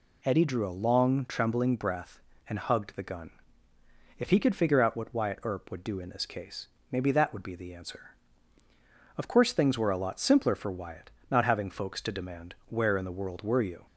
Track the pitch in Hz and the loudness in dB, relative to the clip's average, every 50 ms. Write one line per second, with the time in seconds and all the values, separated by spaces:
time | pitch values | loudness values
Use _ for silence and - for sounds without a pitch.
0 | _ _ _ _ - 139 131 160 170 143 131 120 104 92 90 95 104 117 123 127 | _ _ _ _ -2 2 4 4 4 4 2 -2 -2 -2 -2 -2 2 4 4 6
1 | 127 127 131 139 127 - - - 117 113 113 120 123 127 123 113 - 98 90 87 | 6 4 2 0 -2 -4 -2 0 0 2 2 2 2 2 0 0 0 -2 -2 -2
2 | 87 - - - - - - - _ - 113 101 - - 123 110 101 - - - | -8 -14 -20 -20 -20 -20 -20 -20 _ -8 -6 -6 0 0 0 0 0 -6 -10 -12
3 | 95 - 92 85 82 80 - - _ _ _ _ _ _ _ _ _ - - - | -8 -8 -10 -10 -10 -14 -18 -20 _ _ _ _ _ _ _ _ _ -20 -20 -20
4 | - - - - 123 - 185 208 - 254 190 - 175 147 147 131 117 113 - 117 | -20 -20 -10 -10 0 2 2 4 4 2 2 2 2 4 4 4 4 4 2 -2
5 | 110 - - 113 107 104 98 - - 113 101 92 - - - 90 90 113 101 92 | -10 -6 -4 -2 -2 -2 -4 -4 -4 -6 -6 -6 -6 -10 -12 -8 -6 -6 -6 -6
6 | 90 90 - - - - - 92 87 98 - - - _ _ _ _ _ 123 127 | -6 -10 -8 -10 -10 -8 -8 -12 -12 -10 -14 -16 -16 _ _ _ _ _ -4 0
7 | 127 139 131 151 151 - - 101 92 98 90 87 92 90 87 87 85 - - - | 0 2 2 2 2 0 -2 -10 -8 -10 -10 -10 -12 -14 -14 -14 -14 -14 -16 -16
8 | - - _ _ _ _ _ _ _ _ _ _ _ _ _ _ _ _ _ - | -20 -20 _ _ _ _ _ _ _ _ _ _ _ _ _ _ _ _ _ -20
9 | _ _ _ - - - - 240 247 - - - 147 139 123 113 110 104 95 92 | _ _ _ -8 -8 4 4 4 6 6 2 2 2 2 2 2 0 0 0 0
10 | 95 95 - - - - 277 277 - 127 101 - - 104 92 90 87 85 80 80 | -2 -4 -6 -6 2 4 4 4 4 2 -2 0 -4 -8 -6 -6 -10 -12 -12 -14
11 | - - - _ - - 139 123 117 120 117 104 101 95 - - 101 95 - - | -18 -20 -20 _ -6 2 2 2 4 4 2 2 0 -6 -4 -6 -6 -6 -6 -6
12 | - 113 101 95 90 90 87 85 85 87 - _ _ - 113 113 113 107 101 95 | -6 -6 -6 -6 -8 -8 -10 -12 -14 -16 -18 _ _ -8 -2 0 2 2 2 0
13 | 95 92 90 95 98 95 90 - - 104 120 131 110 92 85 82 - _ _ | -2 -4 -4 -4 -6 -6 -6 -6 -2 0 0 2 0 0 -4 -10 -16 _ _